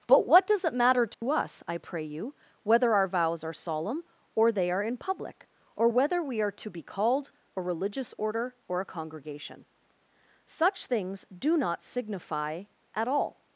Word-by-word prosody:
But - - +7
what 370 +1 +8
does 415 -3 +2
it 325 - +1
matter 245 0 +5
to 230 +5 -4
us, 305 - -1
I 170 0 -2
pray 170 -1 -7
you, 155 - -7 0.3
whether 230 +2 +5
our 195 -2 +5
vows 170 -3 0
are 160 0 -5
solemn, 165 - -4 0.3
or 225 +1 +5
they 185 -4 +1
are 190 +3 +1
in 235 +3 -2
public, 380 +9 -6 0.3
or 230 - +5
whether 280 +9 +3
we 250 -7 -3
are 205 -1 +1
to 205 +2 -10
be 170 -2 -10
called 250 +8 0 0.3
a - - -1
Religious 195 +8 -3
Order 230 +4 -2
or 180 0 -1
a 195 - -5
Congregation? 155 -3 -9 0.8
Such 370 +3 +1
things 195 -5 -2
do 310 - +2
not 170 - -1
signify 175 -8 -4 0.3
at 225 +2 0
all. 285 +3 0
215 Hz, 175 wpm, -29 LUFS, 175-255 Hz, 0.8 s, what